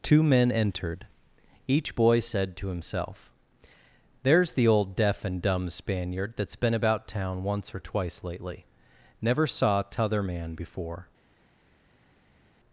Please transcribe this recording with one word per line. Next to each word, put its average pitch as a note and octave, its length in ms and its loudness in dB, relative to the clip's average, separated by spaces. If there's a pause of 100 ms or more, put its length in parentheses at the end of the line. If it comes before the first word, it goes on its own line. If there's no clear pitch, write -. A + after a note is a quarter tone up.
Two D3+ 200 4
men B2 280 4
entered. G2+ 540 -2 (600)
Each C#3+ 280 0
boy A#2 280 4
said G2 360 -2
to G2 120 -6
himself: - 640 -6 (920)
"There's E3 300 4
the A#2+ 120 4
old G#2 300 4
deaf G#2 300 2
and F#2 160 -2
dumb F#2 280 0
Spaniard F#2 680 -4
that's - 180 -4
been A#2 180 0
about A2 360 0
town F#2 340 -4
once G2+ 320 -4
or - 60 -8
twice - 420 -4
lately, F2 420 -10 (560)
never B2 240 2
saw G2+ 380 2
t'other G#2+ 400 0
man E2+ 320 -4
before." E2+ 540 -10 (1600)